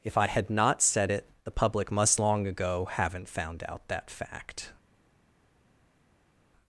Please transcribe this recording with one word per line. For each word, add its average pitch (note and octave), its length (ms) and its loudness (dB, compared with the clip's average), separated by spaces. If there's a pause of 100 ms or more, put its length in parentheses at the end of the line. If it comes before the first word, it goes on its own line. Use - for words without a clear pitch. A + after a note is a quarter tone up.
If G#2+ 140 0
I G#2 100 6
had - 220 0
not G#2+ 320 2
said G2+ 300 2
it, G2+ 200 -2 (140)
the A2 80 -10
public G#2+ 400 0
must G#2 300 4
long G#2 300 2
ago F2+ 440 -2
haven't F2+ 380 -2
found E2 380 -8
out - 200 -12
that - 220 -6
fact. - 640 -12 (2000)